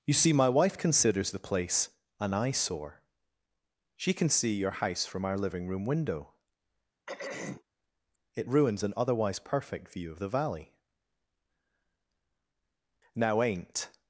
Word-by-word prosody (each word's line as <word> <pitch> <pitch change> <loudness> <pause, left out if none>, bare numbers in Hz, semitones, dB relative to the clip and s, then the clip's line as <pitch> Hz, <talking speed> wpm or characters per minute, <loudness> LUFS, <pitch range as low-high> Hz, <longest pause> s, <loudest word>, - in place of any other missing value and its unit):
You 145 - +2
see, 155 +3 +7
my 130 -3 +6
wife 180 +9 +4
considers 115 - +4
the 100 - -8
place 90 -2 +1 0.3
an 105 -1 -2
eyesore. 75 - -1 0.9
She 185 - 0
can 185 -3 +1
see 115 -5 +4
your 95 -1 -1
house 95 -3 -2
from 95 0 -6
our 95 0 -2
living 95 -2 -4
room 95 +2 -5
window. 145 - -3 2.0
It - - -6
ruins 120 -7 +3
an 100 -1 -2
otherwise 115 -5 0
perfect 140 0 -5
view 85 -4 -10
of 80 - -17
the 100 -1 -5
valley." - - -4 2.4
"Now 115 -1 +2
ain't 105 -8 -2
105 Hz, 130 wpm, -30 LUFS, 95-135 Hz, 2.4 s, see